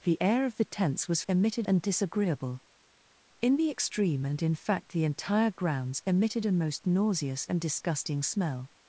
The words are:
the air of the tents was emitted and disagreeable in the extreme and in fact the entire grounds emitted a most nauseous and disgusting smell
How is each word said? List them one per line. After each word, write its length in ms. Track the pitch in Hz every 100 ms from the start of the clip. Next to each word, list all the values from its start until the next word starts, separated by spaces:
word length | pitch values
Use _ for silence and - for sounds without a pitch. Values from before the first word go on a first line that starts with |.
the 160 | 175 165
air 280 | 185 240 269
of 100 | -
the 80 |
tents 420 | 220 - 170 - -
was 140 | 170 -
emitted 400 | 185 220 240 202
and 160 | 185
disagreeable 800 | 202 185 185 208 202 143 131 127 _ _ _ _ _ _ _ _
in 160 | 247 277
the 120 | 320
extreme 540 | - - - 196 139
and 180 | 139 147
in 140 | 165 160
fact 380 | - 185 -
the 100 | 170
entire 480 | 156 147 - 208 226
grounds 500 | - 175 139 127 135 -
emitted 400 | 180 220 233 208
a 80 |
most 320 | 180 160 - 185
nauseous 600 | 180 214 180 139 131 -
and 120 | 180
disgusting 640 | 160 - 180 151 - 143
smell 480 | 143 208 170 127 131 _